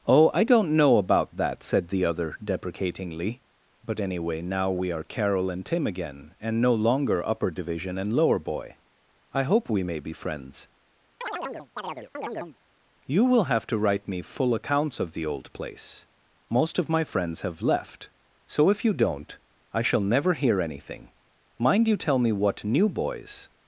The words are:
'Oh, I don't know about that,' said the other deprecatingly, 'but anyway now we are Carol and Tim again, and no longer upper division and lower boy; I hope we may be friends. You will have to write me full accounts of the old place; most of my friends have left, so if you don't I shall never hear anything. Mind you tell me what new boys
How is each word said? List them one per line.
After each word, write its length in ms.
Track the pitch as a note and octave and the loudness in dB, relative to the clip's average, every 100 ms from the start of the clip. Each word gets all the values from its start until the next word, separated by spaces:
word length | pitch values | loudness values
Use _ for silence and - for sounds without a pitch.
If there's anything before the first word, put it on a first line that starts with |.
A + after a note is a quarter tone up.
| - | 6
'Oh, 240 | C3+ D#3+ | 6 6
I 100 | - | 4
don't 320 | A3+ A#3+ F3+ | 4 4 4
know 220 | D#3 D3 A#2 | 4 6 6
about 380 | F#2+ F#2+ D#2+ | 6 2 2
that,' 260 | F2+ D#2+ B1+ | -2 -2 -2
said 280 | - G#2 F2 | 0 0 2
the 160 | G2 | 0
other 300 | E2+ E2 D#2+ - | 2 0 -4 -4
deprecatingly, 1000 | G#2 F#2 F#2 - F#2 - F2+ D#2+ F#2 B2 _ _ _ _ | -4 -4 -4 -4 -4 -4 -8 -4 -4 -6 _ _ _ _
'but 140 | - G#2+ | -8 -4
anyway 420 | G2 F2+ E2 D#2+ | -2 -2 -2 -4
now 300 | F2 F#2+ F#2+ | -4 -2 0
we 200 | F#2 F#2 | 0 -2
are 120 | E2 | -4
Carol 480 | - - G#2 G2 F#2 | -6 -2 0 2 0
and 120 | F2+ | -4
Tim 220 | F#2+ E3+ | -4 -2
again, 480 | C3 F2+ D#2+ C#2 D2+ _ | -2 -4 -8 -10 -18 _
and 200 | A2+ A2+ | -4 0
no 140 | B2 | 2
longer 520 | A2+ A2 C3+ C3 F2+ | 4 2 2 2 0
upper 260 | - A2 G2+ | 0 -2 -2
division 480 | E2 E2 E2+ F#2 F#2 | -2 -4 -4 -4 -4
and 120 | G2+ | 0
lower 280 | B2 D#3+ G2 | 2 2 2
boy; 380 | D#2+ D2 A1+ - _ _ _ _ _ | -2 -6 -8 -18 _ _ _ _ _
I 120 | C3+ | -4
hope 260 | C3+ G#3+ - | 2 2 2
we 140 | G#2 | 0
may 160 | F2+ E2 | 0 -4
be 120 | D#2 | -6
friends. 560 | D#2+ F2+ D2+ C2+ - - _ _ _ _ _ - G4 C4+ A3+ F#3+ A3+ F#3+ C#3 G#2 G3 G3 F#3 E3+ - _ _ _ _ - | -6 -6 -6 -8 -10 -12 _ _ _ _ _ -8 -8 -8 -10 -12 -10 -8 -10 -12 -10 -8 -8 -10 -14 _ _ _ _ 0
You 180 | D#3+ | 2
will 200 | B3+ B3 | 4 4
have 220 | C3+ A#2 - | 4 0 0
to 100 | A2 | 0
write 280 | G#2 G2+ - | 2 2 -2
me 160 | F#2 | -6
full 320 | F2 - B2+ | -6 -2 0
accounts 460 | A2+ - C#3+ D3+ - | 0 0 0 0 -4
of 140 | F2+ | -6
the 120 | - D#2 | -4 -4
old 260 | C#2+ - | -4 -8
place; 540 | - C#2+ - - - - _ _ _ _ | -10 -10 -8 -12 -12 -16 _ _ _ _
most 300 | A#2 D#3+ - | 0 0 -2
of 100 | D#3 | 0
my 140 | D#3+ | 0
friends 380 | D#3+ G2 E2+ E2 | 0 -2 -2 -4
have 200 | F#2+ E2 | -6 -2
left, 480 | A#2 C#3+ - - - _ _ _ - | -2 -2 -4 -18 -20 _ _ _ -6
so 240 | - D#3+ | 2 4
if 140 | G3+ | 4
you 80 | A3+ | 0
don't 440 | D3+ G2+ D2 D2+ - _ _ _ | 2 2 0 -10 -18 _ _ _
I 100 | A2 | -2
shall 220 | A#2 A#2 | 0 0
never 300 | G2 B2 E3+ | 2 2 2
hear 260 | C#3+ C3 G2 | 2 2 2
anything. 500 | E2 C#2+ - A1 A1 _ _ _ _ _ | 0 -6 -12 -14 -14 _ _ _ _ _
Mind 300 | A#2+ G3+ A3+ | 2 4 2
you 80 | G#3 | 2
tell 240 | - C3+ | 2 2
me 100 | A#2+ | 2
what 320 | G2+ G2+ - | 2 0 0
new 260 | G#2 C3 G#3 | 0 2 2
boys 600 | A#2 D2 A#1 A1 - - _ | 0 -4 -6 -10 -12 -12 _